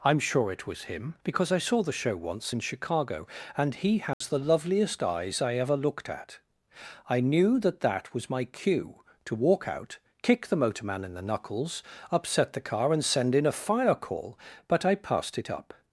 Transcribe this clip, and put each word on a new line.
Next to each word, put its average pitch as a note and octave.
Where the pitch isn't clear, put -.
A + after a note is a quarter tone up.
I'm D3
sure A#2+
it -
was -
him, G#2
because E3+
I F3+
saw A#3
the D#3+
show A2+
once E2+
in A#2
Chicago A#2
and C#3+
he G#3+
has -
the C#3+
loveliest E3
eyes F2+
I A#2+
ever B2+
looked C#3
at!" -
I B2
knew F3
that F#3+
that G2
was A#2
my B2+
cue -
to A#2+
walk D#3
out, -
kick A#3+
the -
motorman G2+
in F#2
the F2+
knuckles, G#2+
upset -
the C3+
car A#2+
and D3+
send B2
in D3
a D3
fire A3+
call, -
but -
I G3
passed -
it -
up. -